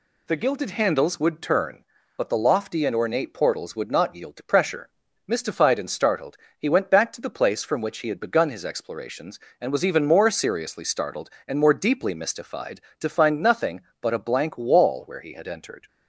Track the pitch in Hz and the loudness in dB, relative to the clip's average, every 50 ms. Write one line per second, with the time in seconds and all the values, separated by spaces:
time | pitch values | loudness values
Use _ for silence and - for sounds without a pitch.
0 | _ _ _ _ _ - 165 147 180 262 277 - 294 202 - - 220 196 156 131 | _ _ _ _ _ -4 -4 0 0 -2 -2 -2 -6 -6 -2 0 0 2 4 4
1 | 143 175 - - 151 170 160 - - - 156 110 82 69 58 - _ _ _ _ | 2 2 0 0 0 0 0 -2 -2 0 0 0 0 -2 -8 -18 _ _ _ _
2 | _ _ _ - 120 - 120 110 110 123 165 202 196 - - 160 151 135 117 113 | _ _ _ -8 -2 -2 0 2 4 4 4 4 0 -4 -2 0 0 0 0 0
3 | 117 113 113 131 135 - _ - 151 131 101 - 85 87 - 110 107 104 131 160 | -2 0 -2 -4 -4 -6 _ 0 2 2 2 0 -6 -8 -6 -6 -4 0 2 2
4 | 175 - - 87 85 76 - - _ - - 190 160 - - 123 - _ _ _ | 2 0 -4 -12 -14 -14 -14 -18 _ 2 2 2 2 2 -8 -12 -14 _ _ _
5 | _ _ _ _ _ - 220 240 - 220 - - 156 135 123 107 92 90 - - | _ _ _ _ _ -4 -4 -4 -4 -8 2 4 4 4 4 2 -2 -8 -2 0
6 | - 120 95 78 73 76 _ _ _ _ _ _ - 147 151 190 190 - 190 196 | 2 0 0 0 -6 -16 _ _ _ _ _ _ -2 2 2 2 4 4 4 4
7 | 226 - - - 233 247 _ - 127 104 104 - - - 151 123 110 110 - - | 4 2 -4 -10 -10 -10 _ 2 2 2 2 -2 -4 -4 -4 -4 -4 -6 -6 -6
8 | - 117 101 90 - 95 - 160 165 151 123 95 85 78 - - _ - 85 78 | -6 -6 -6 -6 -8 0 2 2 2 2 -2 -8 -8 -8 -8 -8 _ -10 -12 -10
9 | 65 60 - - 78 90 - - - - _ _ 117 131 143 135 170 190 156 160 | -10 -12 -14 -14 -14 -14 -16 -16 -20 -20 _ _ -6 -4 -2 0 0 2 2 2
10 | 147 147 160 190 214 226 202 - - 123 98 82 80 - - - 80 - - - | 4 4 4 4 4 2 0 0 -2 -2 -2 -2 -4 -8 -10 -10 -8 -6 -4 -4
11 | 78 73 - 76 80 - - - _ - 135 147 147 151 147 123 - 220 262 - | -4 -4 -6 -10 -12 -12 -18 -20 _ -6 0 4 4 4 4 4 2 0 0 0
12 | - 104 87 80 82 - - - 82 - - 71 - - - - _ _ _ _ | -2 -6 -4 -4 -8 -8 -8 -10 -12 -10 -10 -10 -10 -10 -14 -16 _ _ _ _
13 | - 151 - - 156 151 151 147 170 226 226 - 120 90 85 82 _ _ _ _ | -6 -4 2 4 4 4 4 2 2 0 2 2 -2 -6 -6 -8 _ _ _ _
14 | - 113 113 110 - 117 120 131 151 160 - - 120 120 147 180 156 92 65 65 | -2 -2 -2 -2 -2 -2 0 0 0 -2 -6 -6 0 4 4 6 6 4 0 -6
15 | - - 65 - - 80 65 82 82 90 87 82 - - - - - _ _ _ | -10 -12 -14 -14 -14 -14 -16 -12 -10 -10 -10 -12 -12 -18 -18 -18 -20 _ _ _
16 | _ | _